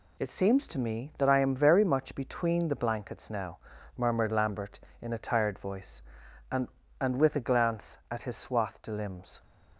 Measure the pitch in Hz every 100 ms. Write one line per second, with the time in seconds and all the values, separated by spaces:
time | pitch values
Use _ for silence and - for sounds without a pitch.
0 | _ - 127 - 185 269 - 139 117 110
1 | 139 - 139 139 135 131 147 185 202 135
2 | - - 135 - 170 170 170 135 117 110
3 | 101 - - 107 90 - - - - -
4 | 120 117 110 110 107 101 101 - - -
5 | 117 117 - 117 107 101 98 98 - -
6 | - - - - - 131 123 _ _ -
7 | 135 127 151 139 120 123 117 110 - -
8 | _ 120 - - - 123 107 - - 107
9 | 101 90 - - - - -